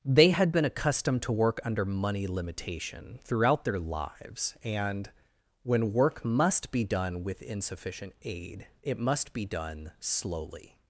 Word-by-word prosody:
They 155 +6 +10
had 180 -1 +4
been 165 -2 +4
accustomed 140 -2 +1
to 120 - -1
work 115 +1 +3
under 110 -3 0
money 100 +1 -2
limitation 90 - -6
throughout 125 +6 +3
their 95 - -1
lives, 80 -2 -5
and, 100 -2 -3 0.5
when 115 -3 +2
work 130 +7 +3
must 150 +11 +3
be 120 -3 +1
done 90 -2 -2
with 95 -1 -6
insufficient 100 -3 -6
aid, 85 0 -9 0.2
it - - -3
must 140 +4 0
be 110 -5 -4
done 80 -4 -7
slowly. 80 -2 -4
105 Hz, 145 wpm, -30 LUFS, 90-130 Hz, 0.5 s, They